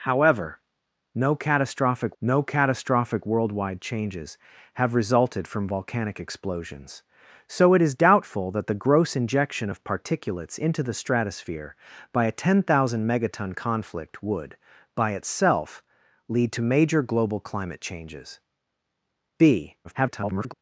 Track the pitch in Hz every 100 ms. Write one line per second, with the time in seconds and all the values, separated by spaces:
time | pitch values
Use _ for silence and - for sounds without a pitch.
0 | 135 131 156 120 80 - _ _ _ _
1 | _ - 131 151 151 147 135 - 131 123
2 | 113 - 110 135 139 147 139 127 - 123
3 | 120 110 104 113 113 101 98 92 - 113
4 | 107 90 76 - _ - - - 127 120
5 | 104 123 123 101 87 110 98 98 - 120
6 | 107 95 82 - 98 87 82 71 67 -
7 | _ _ - - _ - 180 180 160 131
8 | 165 202 - 104 92 104 - 104 127 147
9 | 165 135 117 139 139 - 104 95 - 98
10 | - 160 - 87 80 - 160 160 123 -
11 | - 123 104 - - 78 73 - - -
12 | - 123 113 - 175 196 185 143 131 117
13 | 110 120 113 - 98 90 120 113 - 87
14 | 78 - 104 95 71 - _ - _ -
15 | 110 98 - - 185 98 76 - _ _
16 | _ _ - 117 120 123 117 135 160 160
17 | 123 113 110 104 - 104 92 73 - 87
18 | 80 73 65 - _ _ _ _ _ _
19 | _ _ _ _ 160 104 73 _ - -
20 | 131 - 104 98 120 -